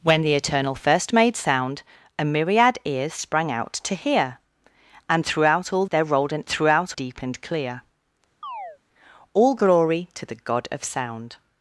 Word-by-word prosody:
When 160 -1 +5
the 150 -1 +2
Eternal 140 -1 0
first 150 - +1
made 230 0 +5
Sound 135 -1 -1 0.3
A 150 - -2
myriad 195 +12 +3
ears 145 +2 -4
sprang 155 0 -2
out 115 0 -5
to 195 - -4
hear, 195 - -1 0.7
And 165 0 +2
throughout 155 +4 +2
all 190 0 +1
There 160 -1 +2
rolled 145 0 0
an 150 - -5
throughout 155 +3 +2
deep 125 -2 -9
and 125 -2 -7
clear: 125 -7 -6 1.5
All 255 +7 +5
glory 170 -3 +3
to - - -11
the 115 - -12
God 120 +1 -4
of 145 - -9
Sound! 120 -2 -7
155 Hz, 155 wpm, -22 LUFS, 135-175 Hz, 1.5 s, When